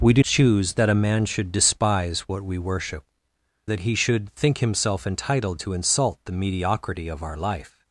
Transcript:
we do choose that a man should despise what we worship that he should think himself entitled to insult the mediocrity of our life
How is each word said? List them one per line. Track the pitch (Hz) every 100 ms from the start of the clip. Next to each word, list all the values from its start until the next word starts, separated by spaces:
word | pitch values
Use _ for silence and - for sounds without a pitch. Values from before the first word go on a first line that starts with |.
we | 117
do | 120
choose | - - 131 101 95
that | - 107
a |
man | 104 104 110 107
should | - 92
despise | 98 - - 107 98 87 82
what | - 98
we | 95 90
worship | 90 92 - 78 _ _ _ _ _ _ -
that | 104
he | 104 107
should | - 117 101
think | - 151 139
himself | 120 104 110 98 101
entitled | 92 - 139 101 85
to | -
insult | 90 87 - 127 -
the | -
mediocrity | 92 98 92 90 107 - 87 82
of | 76
our | 78 76
life | 98 92 - _ _